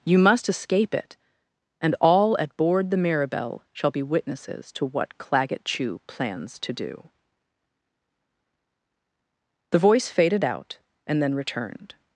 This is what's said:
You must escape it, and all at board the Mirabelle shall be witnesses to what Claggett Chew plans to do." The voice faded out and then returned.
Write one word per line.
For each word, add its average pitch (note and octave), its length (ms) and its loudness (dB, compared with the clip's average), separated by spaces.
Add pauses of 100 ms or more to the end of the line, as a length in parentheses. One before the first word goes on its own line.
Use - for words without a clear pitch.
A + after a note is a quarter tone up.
You F3 140 4
must G3+ 320 6
escape G3 440 -2
it, - 240 -8 (640)
and D#3+ 220 0
all F#3+ 380 4
at C#3+ 180 -6
board F#3 340 2
the F#3+ 60 0
Mirabelle D3 720 -2
shall - 200 -2
be C#3 120 -4
witnesses - 720 -6
to - 120 -2
what C3 320 -6
Claggett - 480 -2
Chew A2+ 420 -4
plans G#2 520 -8
to - 140 -8
do." D#2+ 360 -10 (2500)
The F3 100 2
voice G#3+ 300 4
faded F3+ 340 2
out A2 360 -6 (280)
and D3+ 140 0
then C#3 120 0
returned. C3+ 600 -8 (200)